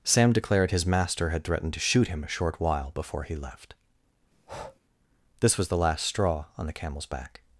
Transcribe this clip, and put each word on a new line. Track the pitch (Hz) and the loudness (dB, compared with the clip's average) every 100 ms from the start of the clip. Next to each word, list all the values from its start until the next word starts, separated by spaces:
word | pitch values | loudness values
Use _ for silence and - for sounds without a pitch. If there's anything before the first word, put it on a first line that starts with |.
Sam | - 120 120 | 2 6 6
declared | 113 - 101 92 | 4 4 4 4
his | 92 | 2
master | 87 92 87 - 82 | 2 2 0 -2 -2
had | 80 | -2
threatened | 82 82 80 | -2 -2 -2
to | 78 | -4
shoot | - 127 117 | 2 2 2
him | 85 | -2
a | 73 | -6
short | - 85 - | -2 -2 0
while | 82 76 67 | -2 0 -4
before | 71 73 73 | -8 -8 -8
he | - | -8
left. | 80 67 - - - _ _ _ _ _ _ _ - - _ _ _ _ _ _ _ | -8 -10 -16 -20 -20 _ _ _ _ _ _ _ -14 -14 _ _ _ _ _ _ _
This | 117 - | 0 2
was | 92 | -2
the | 87 | 2
last | 82 78 | 0 0
straw | - - 95 78 76 - | -4 0 0 0 -8 -8
on | 78 | -8
the | |
camel's | - 80 71 - | -6 -8 -8 -8
back. | 67 64 - _ | -10 -10 -20 _